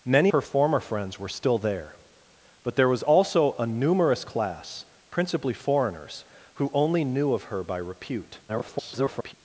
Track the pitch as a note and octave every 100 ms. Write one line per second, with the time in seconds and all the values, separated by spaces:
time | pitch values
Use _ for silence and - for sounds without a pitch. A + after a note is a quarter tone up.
0 | B2 C3+ F#3+ D#3 - C#3 D3 C#3+ - G#2+
1 | G2 - G2 - C3+ A#2 G#2+ F#2+ D2+ -
2 | - _ _ _ - _ B2 A#2+ B2+ B2
3 | A#2 D#3+ F#3+ E3+ C#3+ - A#2 A2+ C#3+ F#3
4 | D#3+ B2 - A#2 G2+ E2 - - - -
5 | _ - F3+ D#3+ C3+ A2+ - C#3+ A#2+ E2
6 | D2 - - - - - C#3 C#3+ D3+ E3+
7 | C#3+ B2+ D3 A2+ - G2 F2+ F2+ F2+ F#2
8 | - A#2+ - - - A2 - - - A#2
9 | C3+ - - -